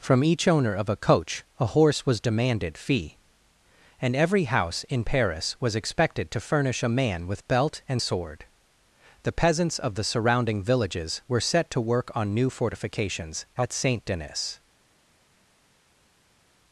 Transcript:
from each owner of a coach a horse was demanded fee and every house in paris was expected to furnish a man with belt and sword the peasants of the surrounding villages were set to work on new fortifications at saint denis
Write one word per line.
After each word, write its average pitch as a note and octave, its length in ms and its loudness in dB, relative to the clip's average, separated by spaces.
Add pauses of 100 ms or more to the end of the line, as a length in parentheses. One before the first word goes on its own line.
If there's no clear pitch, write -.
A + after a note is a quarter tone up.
from C3 220 4
each E3 240 2
owner C#3+ 260 4
of G2 160 -2
a G2+ 80 0
coach - 460 2 (160)
a A#2+ 80 2
horse D3+ 400 2
was B2 120 2
demanded A2 560 0
fee G2 440 -4 (800)
and B2 140 -2
every E3+ 300 2
house A2 440 -2
in B2+ 140 0
paris G2 580 0
was A2+ 140 -2
expected - 560 -2
to B2 80 -4
furnish C3+ 420 -2
a B2 80 0
man A2 380 -2
with G2 200 -6
belt C3+ 400 0
and B2+ 140 -2
sword E2+ 460 -4 (800)
the A#2+ 100 -2
peasants E3+ 440 2
of A2+ 180 -4
the G#2+ 100 -2
surrounding A2+ 580 2
villages F#2+ 640 0
were A#2+ 140 2
set - 300 0
to C3+ 100 0
work A#2+ 340 -2
on G2+ 180 0
new B2+ 160 2
fortifications G2 960 -4 (120)
at B2 160 -2
saint B2+ 320 -2
denis - 560 -6 (2000)